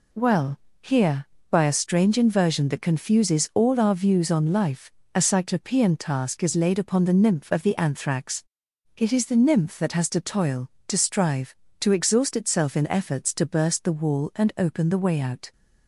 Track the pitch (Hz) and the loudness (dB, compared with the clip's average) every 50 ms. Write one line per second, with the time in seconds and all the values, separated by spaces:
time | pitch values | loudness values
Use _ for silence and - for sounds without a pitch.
0 | _ _ _ 220 233 247 220 170 139 139 143 _ - - - _ - - 269 254 | _ _ _ -2 0 2 2 2 0 -2 -6 _ -14 -20 -20 _ -6 0 2 2
1 | 208 160 139 139 - _ - - - _ - 170 156 147 143 - - - 175 175 | 2 2 0 -2 -6 _ -20 -20 -6 _ 2 2 2 2 0 -2 -4 -2 0 2
2 | 180 202 214 240 233 226 202 202 180 165 151 - 143 139 139 - - 175 165 147 | 2 2 2 2 2 2 4 2 2 2 2 0 -2 -2 -2 -2 0 -2 -2 -2
3 | - - 214 226 220 - 160 151 - - _ 214 220 247 262 240 220 208 202 175 | 0 0 2 2 2 2 0 -2 -2 -2 _ 0 2 2 2 2 2 0 0 0
4 | 190 196 196 180 165 160 170 156 156 156 175 214 208 151 131 - - - _ - | 0 2 2 2 2 0 0 0 0 0 0 0 0 -2 -4 -8 -12 -20 _ -20
5 | - _ _ 190 - - 202 190 180 - 185 165 _ - 247 262 240 185 160 - | -20 _ _ 0 0 2 0 0 0 -2 -6 -6 _ -2 0 2 2 2 2 0
6 | - - 143 131 131 127 - - 190 160 - 170 165 175 190 208 190 - 185 185 | -2 -4 -4 -4 -4 -6 -6 -4 -4 -2 0 0 0 0 0 -2 -2 -2 0 0
7 | 175 180 180 190 208 226 185 143 - - 175 170 - 202 202 - 175 151 139 - | 2 4 4 4 4 4 2 0 -2 -4 -4 0 0 -2 0 0 -2 -2 -2 -4
8 | - 151 135 127 - - - - _ _ _ _ _ _ _ _ _ _ _ - | -4 -4 -4 -4 -6 -8 -12 -12 _ _ _ _ _ _ _ _ _ _ _ -4
9 | 233 208 254 254 233 - 247 233 240 302 311 226 151 - - - 170 151 - 170 | -2 0 0 -2 0 0 2 4 4 4 4 2 0 -2 -4 -6 -6 -2 -2 -2
10 | 170 - - 175 - - - 208 180 147 131 127 127 - _ - _ - - 180 | -4 -2 -2 -4 -4 -2 -2 -2 0 0 -2 -4 -8 -10 _ -20 _ -6 -2 -2
11 | - - - 208 185 160 139 131 131 - - _ - - _ _ - 208 196 180 | -2 -2 0 0 0 0 0 -2 -4 -8 -12 _ -20 -20 _ _ 0 0 2 2
12 | 165 - 208 233 269 - - 233 - - - 180 156 139 - 156 147 - 180 196 | 0 0 2 2 0 0 -4 -6 -4 -2 0 0 0 0 0 -2 -2 0 -2 -4
13 | - - 143 131 - - - - - 143 - 160 156 165 170 - _ 180 160 151 | -2 -4 -6 -4 -4 -6 -2 -2 -4 -2 0 0 0 0 -2 -2 _ -4 -4 -2
14 | 160 151 143 143 143 - _ - 214 214 - - 190 160 _ - 160 165 190 185 | -2 -2 -2 -2 -4 -4 _ 0 -2 0 0 0 -2 -2 _ -2 0 0 0 0
15 | 190 185 165 147 135 127 123 - - - _ _ _ _ _ _ _ | 0 0 -2 -2 -2 -4 -6 -8 -12 -20 _ _ _ _ _ _ _